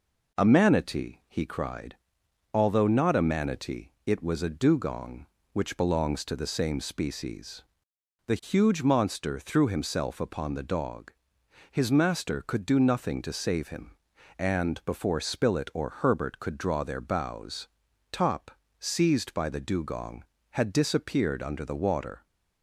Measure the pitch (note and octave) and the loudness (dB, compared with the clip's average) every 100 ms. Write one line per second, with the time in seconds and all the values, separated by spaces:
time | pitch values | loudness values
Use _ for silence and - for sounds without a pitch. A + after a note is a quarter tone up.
0 | _ _ _ - G2+ D3 G#3 A2 - - | _ _ _ 2 6 8 8 4 2 -6
1 | A#1+ - _ - E2 - C#2 A#1+ A#1 - | -6 -14 _ -6 -4 -4 -6 -8 -14 -18
2 | _ _ _ _ _ A2 G#2+ G#2+ G#2 A2+ | _ _ _ _ _ 2 4 4 4 4
3 | F3 C3+ E2 D#2 C#2+ B1+ - A#1+ A1 _ | 4 4 2 2 -2 -4 -6 -8 -10 _
4 | - G#2 E2 D#2+ E2+ D#2 C3+ D#3 D#2+ B1 | -2 -2 -2 -2 -4 2 4 4 0 -6
5 | B1 B1+ D2 _ _ - - - F2 E2 | -10 -14 -18 _ _ -4 -4 0 2 2
6 | D#2 D2 - C#2+ D2+ - D#2+ C#2+ - - | 0 -2 -4 -6 -4 -2 -2 -2 -6 -4
7 | D2+ - C2 G#1 - - _ _ _ _ | -4 -4 -10 -12 -16 -20 _ _ _ _
8 | _ _ - A2+ - F#3+ G#3+ E3+ C3+ C3 | _ _ -4 -4 0 4 4 4 2 4
9 | G#2 - D#2 C2+ - D3+ C3+ F2+ C#2+ F#2 | 2 -2 -6 -6 0 2 2 0 -2 -2
10 | C2 - E2 - D2+ C#2+ C#2 F2+ C2+ A#1 | -4 -6 -8 -4 -4 -4 -4 -4 -4 -10
11 | - _ _ _ _ _ - - A#2+ C#3+ | -18 _ _ _ _ _ -8 -2 2 4
12 | F3 F3 - - - A#2 F#2+ C3+ B2+ A#2+ | 4 0 -4 -6 -2 -4 2 4 6 2
13 | - C3+ - - - E2+ - C#2+ - _ | -2 -4 -6 -4 -2 -2 -4 -12 -14 _
14 | _ _ - - F#2+ F#2+ E2+ D#2+ - F2 | _ _ -20 -4 0 2 0 -2 -4 -2
15 | G#2 D#2 - - B2 E2+ C#2 - C#2+ - | 0 0 -4 0 2 2 -4 -6 -6 0
16 | C#3 F2+ C2+ - - D2+ F#2 D2+ C#2 C2 | 0 2 -2 -6 -8 -4 -2 -2 -2 -6
17 | A#1+ F#2 C2 A1+ G#1 - - _ _ _ | -2 -2 -2 -10 -12 -12 -14 _ _ _
18 | _ - F3 F2 - _ _ _ - - | _ -2 0 0 -10 _ _ _ -6 2
19 | E3+ C3+ - - D#2 C#2+ C2+ F#2 D2 A#1+ | 2 2 0 -2 -2 -4 -2 -2 -2 -6
20 | A#1 A#1 - _ _ - A2 C#3+ D3 D3 | -8 -12 -18 _ _ -2 2 2 2 0
21 | - C#3+ F2+ C2 C2 D2 C#2+ D2 G2 D#2+ | 0 0 0 -2 -6 -6 -6 -2 0 -2
22 | A#1 G1+ _ _ _ _ | -4 -14 _ _ _ _